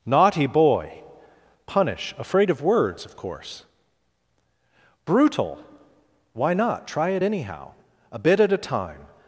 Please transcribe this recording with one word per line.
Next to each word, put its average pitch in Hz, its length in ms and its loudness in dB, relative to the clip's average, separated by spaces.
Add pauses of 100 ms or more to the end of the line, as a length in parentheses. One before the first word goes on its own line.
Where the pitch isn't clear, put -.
Naughty 151 440 4
boy: 123 560 2 (640)
punish: - 500 -2
afraid 196 320 0
of 135 120 -4
words, 147 440 -2
of - 100 -20
course. - 500 -14 (1400)
Brutal, 151 540 2 (760)
why 151 220 0
not? 190 320 -2
Try 160 220 -2
it 190 140 -2
anyhow. 104 520 -6 (380)
A - 80 -12
bit 170 200 4
at 202 140 4
a 190 40 2
time. 95 440 -6 (280)